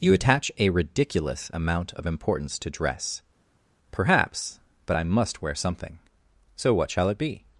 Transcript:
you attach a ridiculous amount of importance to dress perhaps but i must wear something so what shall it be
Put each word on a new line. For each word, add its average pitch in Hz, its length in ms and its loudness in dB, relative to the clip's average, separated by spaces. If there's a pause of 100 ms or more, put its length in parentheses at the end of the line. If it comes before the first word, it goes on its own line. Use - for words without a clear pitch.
you 92 100 8
attach 131 440 4
a 98 140 4
ridiculous 85 800 -2
amount 85 400 -2
of 85 140 -8
importance 78 500 -4
to - 140 -8
dress - 500 -4 (720)
perhaps - 680 0 (240)
but 87 100 0
i 82 80 2
must 98 400 0
wear 73 140 -4
something 82 420 -6 (580)
so 131 160 2
what 82 200 2
shall 92 180 2
it 104 80 -4
be 147 280 -6 (140)